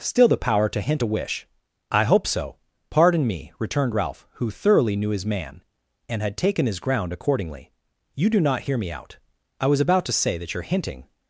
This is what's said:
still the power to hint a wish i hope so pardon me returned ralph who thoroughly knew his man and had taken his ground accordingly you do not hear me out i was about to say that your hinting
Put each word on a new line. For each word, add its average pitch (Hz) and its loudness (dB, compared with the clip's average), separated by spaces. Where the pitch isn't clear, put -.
still 240 4
the 147 4
power 107 2
to 104 -2
hint 139 0
a 120 0
wish 101 -4
i 107 2
hope 185 4
so 71 -6
pardon 165 4
me 80 -4
returned 113 -2
ralph 87 -4
who 117 -2
thoroughly 139 2
knew 104 -2
his 101 -2
man 90 -4
and 113 -4
had 104 -4
taken 175 0
his 98 -4
ground 107 -2
accordingly 87 -4
you 175 0
do 214 2
not 143 0
hear 135 -2
me 95 -4
out - -12
i 135 -2
was 143 4
about 180 2
to - -2
say 95 -2
that 85 -8
your 87 -4
hinting 80 -4